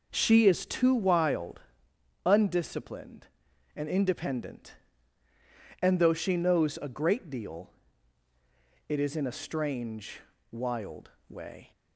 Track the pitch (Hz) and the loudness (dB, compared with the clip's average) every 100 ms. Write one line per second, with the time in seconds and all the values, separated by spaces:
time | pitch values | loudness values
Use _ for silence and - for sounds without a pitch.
0 | _ - - 226 220 170 - - 254 254 | _ -6 4 8 8 4 -4 0 2 2
1 | 190 175 156 113 85 - - _ _ _ | 2 2 2 0 -4 -12 -20 _ _ _
2 | _ _ 175 214 202 175 160 151 - 98 | _ _ 4 4 4 0 -2 -8 -8 -12
3 | - - - _ _ _ _ - 151 185 | -12 -18 -20 _ _ _ _ -10 -2 0
4 | 190 - 151 127 92 90 - - _ _ | 0 -2 -4 -4 -6 -14 -20 -20 _ _
5 | _ _ _ _ _ - - - 185 185 | _ _ _ _ _ -20 -20 -2 0 4
6 | 170 165 - 175 175 175 156 - 143 123 | 4 4 0 0 2 4 2 -2 -10 -2
7 | 160 233 160 131 101 82 92 _ _ _ | 0 0 -2 -8 -8 -10 -14 _ _ _
8 | _ _ _ _ _ _ _ _ _ 147 | _ _ _ _ _ _ _ _ _ -2
9 | 143 156 135 - - 160 151 131 117 110 | 0 -2 -4 -6 -6 -4 -2 -4 -6 -8
10 | 104 - - _ _ 113 123 120 95 80 | -12 -16 -20 _ _ -6 -4 -4 -6 -12
11 | - _ _ 95 85 85 - _ _ | -16 _ _ -12 -12 -14 -20 _ _